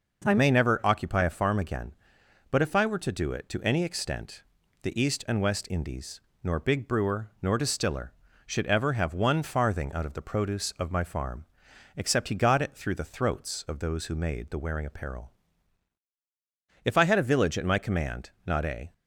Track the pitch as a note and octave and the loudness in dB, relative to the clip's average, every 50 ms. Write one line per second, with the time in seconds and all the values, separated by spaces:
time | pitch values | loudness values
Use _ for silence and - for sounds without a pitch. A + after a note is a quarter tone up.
0 | _ _ _ _ - - G3+ A2+ C3+ C#3+ B2+ B2 A#2+ A#2+ A2+ - - G#2 A2 - | _ _ _ _ 2 4 4 6 6 6 6 6 6 6 2 4 4 2 2 2
1 | - F2 - G2 F2+ E2+ - - G2 G2 G#2+ G#2 F2+ - - B1 A#1 A1+ - _ | 0 0 2 4 4 2 2 2 0 2 2 0 0 -2 -4 -6 -6 -10 -14 _
2 | _ _ _ _ _ _ _ _ _ _ - C3+ D#3 D#3 - G3 G#3+ A3 G#3+ F#3+ | _ _ _ _ _ _ _ _ _ _ 2 2 2 2 2 0 2 2 -2 -4
3 | - B2+ F#2 F#2 E2+ C#2 B1+ - - _ - - - G#2+ B2+ E3 F3 E3 - - | -4 -4 -4 -2 -4 -4 -4 -6 -8 _ -8 -2 0 2 2 2 0 -2 -4 -6
4 | - - C#2 A#1 A1 - - - _ _ _ _ _ _ _ _ - F#2+ - A2+ | -4 -4 -4 -6 -6 -12 -18 -20 _ _ _ _ _ _ _ _ -8 -4 0 0
5 | C3 C#3+ C3+ - - - A#2+ G#2 G2 G2+ G#2 - - - F#2+ E2+ D2 - B1+ C2 | 0 0 0 -4 -4 -2 0 2 2 2 0 -2 -4 -4 -2 -2 -2 -4 -8 -10
6 | - - - - _ _ _ _ - F2+ E2+ D#2+ - B2+ C#3+ C#3 A#2+ - B2 A2+ | -10 -12 -16 -18 _ _ _ _ -2 -2 -2 0 2 0 0 0 0 -2 0 0
7 | G2+ G2 G2+ G#2 A2 - _ _ - F#2 G#2 A#2 D3 C3 - - - G2 C#2+ C2 | 2 0 0 -2 -4 -10 _ _ 0 0 2 2 0 -2 -2 0 0 -2 -2 -4
8 | A#1 - _ _ _ _ _ _ _ - - A#2+ - - G2+ G#2+ B2 D3 C3+ A2 | -8 -12 _ _ _ _ _ _ _ -6 -4 -4 0 2 2 2 2 0 0 0
9 | F#2 D#2+ E2 F2 G#2+ B2 C#3+ D#3+ D3 - - B2+ B2 A#2 F#2+ F2+ C#2+ C#2 C#2 E2+ | 0 0 0 0 2 2 2 2 -2 -2 0 2 2 2 2 0 -4 -4 -4 -4
10 | D#2+ D2 - - - - - G#2+ G#2 F#2+ G2+ G2 - - - - F2+ E2+ F2 F2+ | -4 -4 -6 -10 -10 -4 -2 -2 0 0 -2 -4 -6 -8 -4 -6 -6 -2 -2 -2
11 | F2 - - E2+ C2+ C2 A#1+ C2 D#2 _ _ _ _ - - - - - _ - | -4 -2 -4 -6 -4 -4 -8 -10 -14 _ _ _ _ -20 -20 -20 -20 -14 _ -8
12 | G2 - - A#2+ - - - F#2 A#2 A#2 B2+ C3 C#3+ - - - - G#2 F#2 - | -4 0 0 0 0 -2 -2 2 4 4 4 4 2 -4 -8 -6 -4 -4 -4 -4
13 | - - - - B2+ A2+ C#2 - - - - - - - D#2+ D2 - D#2+ D#2+ D#2+ | -4 -10 -4 0 0 0 0 -2 -6 -10 -10 -8 -6 -8 -6 -4 -2 -2 -2 -2
14 | - - E2 D#2 E2+ E2 C#2+ A#1 A#1 - - D2+ C#2 E2 D#2 D#2 D2+ C#2+ _ - | -4 -4 -2 -2 0 -2 -2 -4 -6 -8 -8 -6 -4 -4 -4 -4 -6 -6 _ -10
15 | D2 C#2 B1+ A#1+ A#1+ - _ _ _ _ _ _ _ _ _ _ _ _ _ _ | -10 -8 -8 -10 -12 -16 _ _ _ _ _ _ _ _ _ _ _ _ _ _
16 | _ _ _ _ _ _ _ _ _ _ _ _ _ _ _ _ _ - - D#3+ | _ _ _ _ _ _ _ _ _ _ _ _ _ _ _ _ _ 0 4 4
17 | E3+ D#3+ G#3+ G3+ C#3+ A2+ D3 C3+ G2+ E2+ - - D#2+ F#2 F#2+ G2+ - - F#2+ E2+ | 4 6 4 4 4 4 4 4 4 2 2 0 0 2 0 2 2 0 0 0
18 | D2+ C2 A#1 B1+ - - _ _ _ - E2 D2+ D2+ D#2+ C2 A#1 C2+ E2 _ _ | 0 -2 -6 -10 -12 -14 _ _ _ -2 -2 0 0 -2 -6 -8 -12 -16 _ _
19 | _ | _